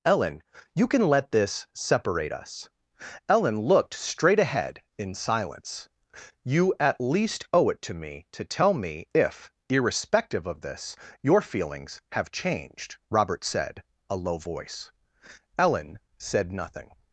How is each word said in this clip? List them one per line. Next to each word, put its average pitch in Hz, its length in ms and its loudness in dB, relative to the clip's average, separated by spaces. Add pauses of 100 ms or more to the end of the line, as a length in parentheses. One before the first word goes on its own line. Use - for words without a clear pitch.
"Ellen, 104 380 2 (360)
you 240 100 4
can 233 220 4
let 139 240 4
this 104 400 2
separate 87 580 0
us." - 380 -12 (580)
Ellen 160 320 2
looked 135 340 4
straight - 460 2
ahead 120 420 0 (160)
in 98 160 -6
silence. - 760 -4 (560)
"You 170 340 2
at 143 220 2
least 170 520 0
owe 151 160 6
it - 120 -2
to - 120 -10
me 76 380 -10
to - 140 -10
tell 196 280 2
me 87 400 -6
if, - 380 0 (180)
irrespective 123 760 0
of 82 140 -8
this, - 340 -10 (260)
your 175 200 4
feelings 71 600 -6 (120)
have 101 180 -4
changed," - 680 -8 (140)
Robert 98 320 2
said, - 400 -4 (260)
a 98 60 -4
low 87 240 -4
voice. - 540 -10 (640)
Ellen 95 420 0 (180)
said 95 360 -2
nothing. - 400 -10 (200)